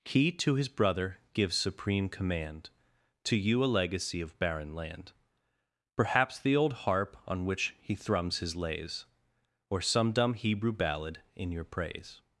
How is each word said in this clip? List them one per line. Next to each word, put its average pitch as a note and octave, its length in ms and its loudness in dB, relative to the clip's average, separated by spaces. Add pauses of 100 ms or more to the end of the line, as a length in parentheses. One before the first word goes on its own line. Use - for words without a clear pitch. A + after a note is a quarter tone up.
He D3 260 6
to D3+ 240 2
his C3+ 140 0
brother F#2 480 0 (160)
gives F#2 220 2
supreme G2 540 0
command, D#2+ 600 -4 (560)
To - 100 2
you A2 280 2
a - 20 2
legacy F#2 560 0
of D#2+ 180 -8
barren D#2 340 -2
land, E2 400 -10 (840)
Perhaps B2 440 2
the C3+ 160 2
old D3 180 2
harp G2 440 -2 (100)
on F#2 180 -2
which F#2+ 340 -2
he - 160 -4
thrums F2+ 440 0
his E2+ 160 -6
lays D#2+ 500 -6 (640)
Or F#2+ 120 0
some A2+ 300 4
dumb A#2+ 220 2
Hebrew G#2+ 380 0
ballad D#2+ 500 -2 (140)
in F2+ 160 -4
your E2 120 -4
praise. - 580 -8 (180)